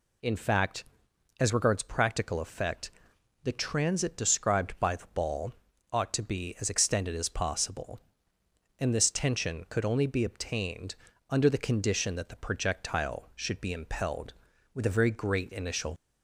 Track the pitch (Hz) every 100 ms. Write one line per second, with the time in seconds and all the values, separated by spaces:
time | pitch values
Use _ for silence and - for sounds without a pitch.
0 | _ _ 123 104 - 101 95 - - _
1 | _ _ _ _ 127 117 117 104 - -
2 | 113 - - 82 80 - 87 - - -
3 | - _ _ _ - - - 147 156 185
4 | 170 - 107 - - 98 95 - 92 87
5 | - - 80 71 101 - _ _ _ 117
6 | 101 - 104 95 87 - - 101 - 107
7 | 90 82 80 - 82 73 - 98 - -
8 | _ _ _ _ _ _ _ _ 127 113
9 | - - 135 123 - 82 87 - 107 123
10 | 139 131 110 - - 117 92 - 92 -
11 | - _ _ 135 143 123 - 113 104 95
12 | 104 87 - - - 101 95 - - 82
13 | 71 - - - - 101 95 85 80 -
14 | 85 - - - _ _ _ - 107 101
15 | 117 110 101 98 92 101 90 - 78 82
16 | _ _